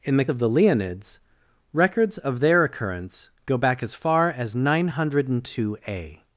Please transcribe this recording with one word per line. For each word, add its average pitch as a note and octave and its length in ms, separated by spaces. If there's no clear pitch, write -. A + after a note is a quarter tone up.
In C3+ 140
the C#3 120
of B2 120
the A#2 100
Leonids, A2 680
records F#3 460
of B2+ 220
their E3 240
occurrence F#2 640
go C3+ 100
back B2+ 280
as A2 100
far E3 340
as B2 240
nine D3 360
hundred C#3 580
two G#2+ 320
a. E2 380